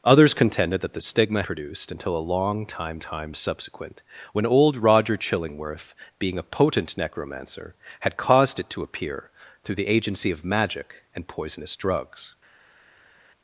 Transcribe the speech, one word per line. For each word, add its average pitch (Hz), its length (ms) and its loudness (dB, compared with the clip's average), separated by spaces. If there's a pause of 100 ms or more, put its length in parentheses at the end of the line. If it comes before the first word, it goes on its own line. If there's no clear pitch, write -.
Others 139 300 8
contended 92 480 2
that 87 120 -6
the - 80 -6
stigma 107 420 0
produced 80 520 -8
until 87 240 -4
a 80 40 -2
long 95 460 -2
time 80 340 -8
time 78 360 -10
subsequent, - 720 -8 (300)
when 107 120 0
old 139 300 6
Roger 110 420 4
Chillingworth, 76 800 -6 (240)
being 92 180 -2
a 85 60 -6
potent 143 540 0
necromancer, 76 800 -8 (260)
had - 160 -4
caused 131 420 4
it - 120 -8
to 90 120 -6
appear, - 480 -10 (320)
through 95 140 -6
the 98 100 -2
agency 107 420 2
of 78 140 -4
magic 98 600 -2 (120)
and 87 140 -12
poisonous 78 480 -8
drugs. - 580 -4 (1080)